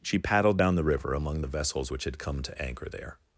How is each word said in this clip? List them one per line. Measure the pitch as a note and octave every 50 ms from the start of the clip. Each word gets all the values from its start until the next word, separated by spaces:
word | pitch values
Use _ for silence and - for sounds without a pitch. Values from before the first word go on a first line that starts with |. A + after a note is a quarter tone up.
She | - - - F#2+
paddled | - - G#2 G#2 G#2 G#2 G2+
down | F#2 F#2 F#2 F2+
the | E2+ D#2
river | D2+ D2 C2+ - C2 C2+
among | C#2+ D2 D2+ D2+ D#2
the | D2
vessels | C2+ C#2 D2+ D2 - - C#2 C#2 -
which | D2 C2+ -
had | - C2+
come | - - D2 C#2+ C#2
to | C#2 - - -
anchor | D2 B1+ B1 - - -
there. | - - - - - _ _ _ _